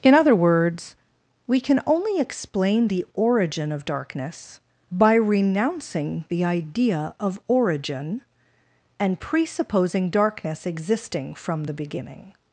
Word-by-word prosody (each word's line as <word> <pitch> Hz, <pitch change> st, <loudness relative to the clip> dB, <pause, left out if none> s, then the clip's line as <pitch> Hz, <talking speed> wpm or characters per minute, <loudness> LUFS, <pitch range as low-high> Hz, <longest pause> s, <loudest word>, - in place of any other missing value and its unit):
In 265 Hz, 0 st, +10 dB
other 300 Hz, -4 st, +8 dB
words, 170 Hz, -2 st, +2 dB, 0.5 s
we 255 Hz, +2 st, +3 dB
can 270 Hz, +2 st, +2 dB
only 360 Hz, +5 st, +1 dB
explain 220 Hz, -4 st, 0 dB
the 185 Hz, -4 st, -2 dB
origin 185 Hz, -9 st, +1 dB
of 145 Hz, -1 st, -7 dB
darkness 140 Hz, 0 st, -8 dB, 0.3 s
by 215 Hz, +5 st, +6 dB
renouncing 205 Hz, -, 0 dB
the 175 Hz, 0 st, -1 dB
idea 175 Hz, 0 st, -1 dB
of 200 Hz, -1 st, -3 dB
origin, 160 Hz, -, 0 dB, 0.8 s
and 190 Hz, -3 st, 0 dB
presupposing 200 Hz, -, 0 dB
darkness 205 Hz, -6 st, -1 dB
existing 175 Hz, -2 st, -4 dB
from 160 Hz, -3 st, -5 dB
the 150 Hz, 0 st, -5 dB
beginning. 155 Hz, +6 st, -10 dB
190 Hz, 115 wpm, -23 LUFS, 165-230 Hz, 0.8 s, In